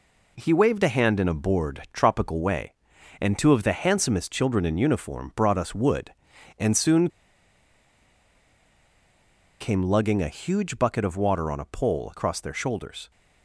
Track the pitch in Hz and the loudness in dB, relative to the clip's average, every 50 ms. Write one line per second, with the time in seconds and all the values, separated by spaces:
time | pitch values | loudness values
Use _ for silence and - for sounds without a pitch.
0 | _ _ _ _ _ _ _ - - 156 165 156 208 226 233 196 190 156 113 131 | _ _ _ _ _ _ _ -6 0 2 4 4 4 4 4 2 2 2 4 4
1 | 120 113 104 98 95 90 82 76 71 92 95 90 78 73 67 - - _ - - | 4 4 4 2 2 0 0 0 0 0 0 2 0 -2 -6 -10 -16 _ -2 2
2 | - 113 - - - - 82 82 80 98 95 67 53 - _ _ _ _ _ - | 2 2 4 2 -4 -2 -2 -2 -2 -2 -2 -2 -6 -10 _ _ _ _ _ -20
3 | - - - - - 101 101 - - 151 147 113 98 107 90 - - 180 202 190 | -20 -20 -10 -2 -2 0 0 4 6 6 6 6 4 0 -2 0 0 0 0 0
4 | - - 107 87 - - - - 131 135 120 104 87 - 80 87 123 156 131 - | 0 0 0 -2 -2 -4 -2 -2 0 2 2 2 0 2 0 2 2 2 0 0
5 | - - 69 62 65 65 _ - 110 104 101 92 87 - - 98 120 143 90 67 | -2 -10 -10 -10 -10 -10 _ 0 2 2 2 0 -2 -4 -4 -2 0 0 0 -2
6 | - - _ _ _ _ _ - - - - - 104 107 110 - - 160 160 165 | -6 -12 _ _ _ _ _ -20 -20 -20 -8 -2 0 0 0 2 2 4 4 4
7 | 175 175 _ _ _ _ _ _ _ _ _ _ _ _ _ _ _ _ _ _ | 2 0 _ _ _ _ _ _ _ _ _ _ _ _ _ _ _ _ _ _
8 | _ _ _ _ _ _ _ _ _ _ _ _ _ _ _ _ _ _ _ _ | _ _ _ _ _ _ _ _ _ _ _ _ _ _ _ _ _ _ _ _
9 | _ _ _ _ _ _ _ _ _ _ _ _ - - 104 95 92 92 98 107 | _ _ _ _ _ _ _ _ _ _ _ _ -4 -2 0 0 2 2 2 2
10 | 107 107 104 101 85 73 - - - - 185 208 202 170 - - 127 117 - 120 | 2 2 0 0 -2 -4 -6 -8 -4 -2 -2 -2 -2 -4 -2 -2 -2 -2 0 -2
11 | 104 95 85 95 101 101 98 85 80 78 73 69 71 _ - - 135 117 87 69 | -4 -4 -4 -2 0 0 0 -2 -2 -4 -4 -6 -8 _ -8 -4 -2 -2 -2 -2
12 | 60 - - - - 95 - - - - - - - 135 117 92 - - - - | -6 -10 -10 -6 -6 -6 -6 -6 -10 -10 -10 -6 -6 -6 -6 -6 -10 -14 -16 -18
13 | - - _ _ _ _ _ _ | -20 -20 _ _ _ _ _ _